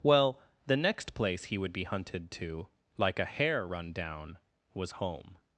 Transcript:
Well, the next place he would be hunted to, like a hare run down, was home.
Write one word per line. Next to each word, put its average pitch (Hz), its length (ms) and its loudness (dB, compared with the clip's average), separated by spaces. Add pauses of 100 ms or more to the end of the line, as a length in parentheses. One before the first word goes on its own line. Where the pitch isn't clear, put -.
Well, 139 380 6 (240)
the 135 120 4
next 180 360 0
place 95 300 0
he 101 160 -4
would 95 120 0
be 92 120 -4
hunted 87 480 -6
to, 82 380 -6 (280)
like 95 220 2
a 92 60 2
hare 143 420 0
run 85 260 -6
down, 80 480 -8 (340)
was 92 200 -4
home. - 460 -6 (200)